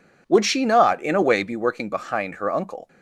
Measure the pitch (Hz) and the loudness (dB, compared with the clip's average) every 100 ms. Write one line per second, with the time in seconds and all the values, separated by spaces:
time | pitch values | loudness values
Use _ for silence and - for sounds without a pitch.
0 | _ _ _ 190 214 262 247 226 135 90 | _ _ _ 2 2 -2 2 4 4 2
1 | - 185 147 107 101 117 117 - 110 95 | -2 0 2 2 0 -2 -4 -4 -8 -8
2 | - 117 95 87 98 110 196 - - _ | -6 -6 -6 -6 -4 -4 -6 -14 -18 _